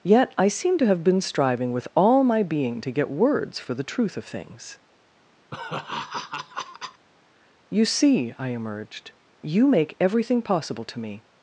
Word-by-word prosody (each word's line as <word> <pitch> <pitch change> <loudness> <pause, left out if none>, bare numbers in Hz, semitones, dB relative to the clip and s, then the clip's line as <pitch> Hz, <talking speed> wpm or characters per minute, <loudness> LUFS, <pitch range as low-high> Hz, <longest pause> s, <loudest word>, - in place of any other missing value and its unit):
Yet 220 +8 +5
I 185 - +4
seem 360 - +1
to 255 - +3
have 185 -5 +2
been 185 +1 +4
striving 125 -7 -1
with 125 -1 -5
all 230 +11 +6
my 225 -4 +3
being 140 - -3
to 130 - -6
get 145 +2 -1
words 225 - 0
for - - -7
the - - -5
truth 230 -8 -3
of - - -9
things. - - -14 2.9
"You 220 +3 +3
see," 225 - +3
I 130 -1 -6
emerged, 110 -3 -9 0.3
"you 205 - +2
make 165 - +2
everything 230 +6 +2
possible 180 - -3
to 120 - -11
me. 110 -1 -11
180 Hz, 150 wpm, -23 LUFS, -, 2.9 s, all